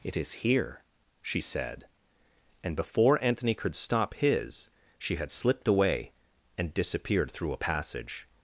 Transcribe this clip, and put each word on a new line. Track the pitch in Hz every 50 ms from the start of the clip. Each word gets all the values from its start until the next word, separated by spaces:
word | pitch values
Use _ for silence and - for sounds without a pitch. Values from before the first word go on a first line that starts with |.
| -
"It | 98 -
is | 87 76 - -
here," | - - 113 131 131 80 58 - - _ _ _ _ _ _ _ _
she | - - - 87
said; | - - - 71 64 58 60 62 - _ _ _ _ _ _ _ _ _ _ _ _ _ _ _ -
and | 92 80
before | - - - - 113 113 127 147 - 127
Anthony | 120 123 - 123 117 110
could | - - 92 78
stop | - - - 123 113 104 - -
his | - 143 143 123 67 57 58 - - - - _ _ _ _ _
she | _ - - 85
had | 78 78 76
slipped | - - - 120 127 - - 110
away | 101 98 98 92 71 60 - - _ _ _ _ _ _ _ _ _ -
and | 90 80 -
disappeared | 98 90 - - - - - 107 92 76 -
through | - - 87 76
a | 67
passage. | - - - 80 76 76 - - 60 57 - - - - _ _ _